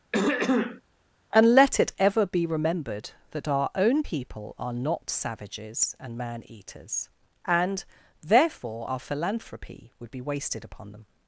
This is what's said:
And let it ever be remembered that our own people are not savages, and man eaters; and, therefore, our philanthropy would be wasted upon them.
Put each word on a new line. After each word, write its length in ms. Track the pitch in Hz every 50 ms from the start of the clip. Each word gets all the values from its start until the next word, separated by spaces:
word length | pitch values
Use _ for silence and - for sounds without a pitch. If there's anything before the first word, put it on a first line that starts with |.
| _ _ - 208 196 262 269 247 - - 262 226 - - - - _ _ _ _ _ _ _ _ _ _ -
And 220 | 220 226 226 240
let 240 | 262 277 269 - -
it 140 | 170 - -
ever 280 | - 190 202 202 226 208
be 200 | 180 - 175 170
remembered 680 | 165 165 156 151 160 175 180 139 123 104 107 - - - _ _ _
that 180 | - 156 -
our 220 | 156 143 139 139 - -
own 300 | - 190 226 269 311
people 560 | 294 - - 143 123 _ - 107 104 107 107 -
are 140 | 120 123
not 380 | 120 120 127 143 - - _ -
savages, 840 | - - - 120 113 - 107 101 - - 104 107 113 - - - - _
and 180 | 143 123 117
man 260 | 117 123 120 117 117 -
eaters; 640 | - 117 104 - - - 73 76 107 - - - _ _ _ _ _ _ _ _
and, 380 | - 175 175 180 190 196 190 - - - - _ _ _ _
therefore, 680 | - 151 202 254 320 320 - - - 113 110 113 117 -
our 100 | 131 127
philanthropy 920 | - - 147 147 160 185 220 226 - - - 113 - - - - - 120 _ _
would 120 | 120 -
be 100 | - 127
wasted 440 | 123 143 143 143 - - - 113 -
upon 280 | 107 - - 101 104
them. 140 | 107 107 107 _ _ _ _